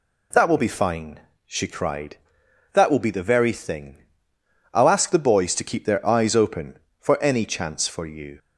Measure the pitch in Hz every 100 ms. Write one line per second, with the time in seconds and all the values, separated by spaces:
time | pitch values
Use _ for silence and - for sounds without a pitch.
0 | _ _ _ 240 185 160 110 - 95 82
1 | 78 - _ _ _ - 98 - 85 73
2 | 76 - _ _ _ _ _ - 190 135
3 | 113 95 87 120 120 - - 78 71 69
4 | _ _ _ _ _ _ _ 113 143 196
5 | - 175 143 104 90 - - 110 - 101
6 | - 117 110 117 104 87 69 - _ _
7 | - 147 143 123 104 - 82 76 - -
8 | 82 78 73 71 _